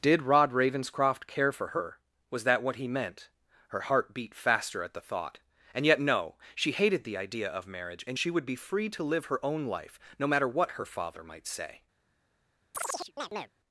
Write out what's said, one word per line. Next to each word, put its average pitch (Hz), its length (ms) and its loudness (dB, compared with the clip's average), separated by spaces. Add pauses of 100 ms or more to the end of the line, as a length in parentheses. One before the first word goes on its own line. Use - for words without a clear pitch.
Did 147 220 6
Rod 139 300 6
Ravenscroft 131 720 2
care 139 240 2
for 104 160 -6
her? 87 320 -6 (320)
Was 117 120 -4
that 120 200 4
what 127 140 -2
he 127 100 -6
meant? 120 420 -6 (380)
Her 98 140 -4
heart - 340 2
beat 117 180 -8
faster 110 480 2
at 87 140 -8
the - 60 -8
thought. 87 360 -6 (380)
And 135 100 -2
yet, 151 160 6
no! 113 360 2 (180)
She - 160 -2
hated 190 320 2
the 104 140 -6
idea 101 300 -4
of 92 200 -6
marriage, 90 400 -10
and 127 120 -6
she 170 120 -2
would 165 160 -2
be 131 100 -4
free 208 340 -4
to 180 140 -6
live 151 220 -2
her - 180 -2
own 147 240 -2
life, 85 320 -6 (180)
no 139 80 -2
matter 143 220 2
what 160 240 0
her 110 140 -6
father 82 360 -8
might 80 240 -16
say. - 360 -10 (1900)